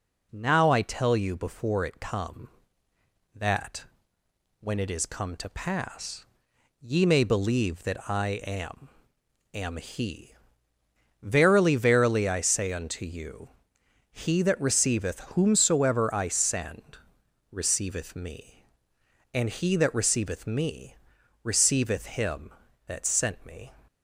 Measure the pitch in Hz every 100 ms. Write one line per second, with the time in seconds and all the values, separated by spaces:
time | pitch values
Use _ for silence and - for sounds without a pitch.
0 | _ _ _ 104 120 160 160 123 110 -
1 | 123 117 95 90 87 - 113 101 82 -
2 | - 107 80 - - _ _ _ _ _
3 | _ _ _ 101 104 98 - - - _
4 | _ _ _ _ _ _ 107 101 95 85
5 | - - 92 87 98 - - 185 - -
6 | - - _ _ _ _ _ _ 120 156
7 | 180 151 110 107 101 123 101 82 - 95
8 | - 101 101 101 - 98 82 - 139 _
9 | _ _ _ _ _ 104 87 82 - -
10 | 110 76 - _ _ _ _ _ _ _
11 | _ _ 101 139 170 202 175 135 120 123
12 | 120 110 98 92 - - 98 87 82 -
13 | 87 85 78 - 80 _ _ _ _ _
14 | _ - - 170 185 - 135 - 135 113
15 | 95 - - - 196 214 - 156 135 120
16 | 110 107 90 - - 101 78 - - -
17 | _ _ _ _ _ 98 - - 98 87
18 | - - 87 76 - _ _ _ _ _
19 | _ _ _ 127 117 - 180 185 147 117
20 | - 120 95 85 - 117 160 - - -
21 | _ _ _ _ 117 - - 139 113 98
22 | - - 104 71 78 - _ _ - 87
23 | - - 117 - - 85 135 - _ _